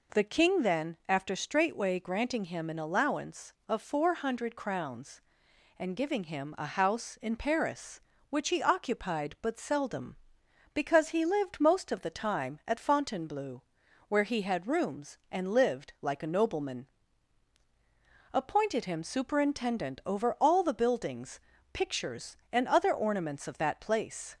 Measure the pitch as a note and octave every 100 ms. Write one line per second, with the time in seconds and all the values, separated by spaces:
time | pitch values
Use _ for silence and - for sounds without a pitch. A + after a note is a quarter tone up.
0 | _ G#3+ G#3 - E4+ F#4+ A3 E3 D#3+ E3
1 | - F#3+ - G3 - D4 D#4+ - F#3+ F#3
2 | - F#3 B3 A#3+ F3 E3+ D#3+ D#3+ D#3 F#3+
3 | C#4+ E3 D3 - - _ - G#3+ - D4
4 | E4+ E4+ C#4 B3 A#3 - G#3+ F#3+ D3+ A#2
5 | C3+ - _ _ _ _ _ _ F#3 F#3
6 | C#4+ C4+ D#3+ D3+ C#3+ - D3 - F#3+ A#3
7 | - - A3 A3 C#4 D#4+ D#3+ A#2+ - -
8 | _ _ _ D4 D4 F4 - F4+ - A3
9 | F#3+ D#3 D3 - A3+ A3+ - D4 C4+ C3
10 | B2 - - _ _ _ _ - - D#4+
11 | D#4 E4 E4 G4+ F#4 - D4+ F#4 - -
12 | E3 - G#3+ F#3 C3 D3+ - A#3 - D4
13 | C#4+ F#3+ D#3 D3 C#3 B2+ _ _ _ _
14 | _ G#3 G#3 A3+ F#3+ F3+ F#3+ E4 A3+ D3
15 | D3 - _ F#3+ F#3 A#3 B3 C3+ - _
16 | C#3+ C#3 D#3 F3+ A3 D#3+ C#3 B2+ C3+ _
17 | _ _ _ _ _ _ _ _ _ _
18 | _ - _ B3+ - G#4 G#4+ B3 F#3+ E3
19 | E3 C4 C4 D4 C#4+ C#4+ A#3+ A#3 C#3 C3
20 | - G3+ A#3 - - F4+ E4+ A3+ A#3 A#3+
21 | D#3 A#2+ B2 - _ _ _ - - -
22 | D#3 A#2 - - _ A#3+ C4 D#4+ G4 -
23 | G#3+ G#3 D#3+ C#3+ - C3+ D3+ - - A3
24 | C#3 - - -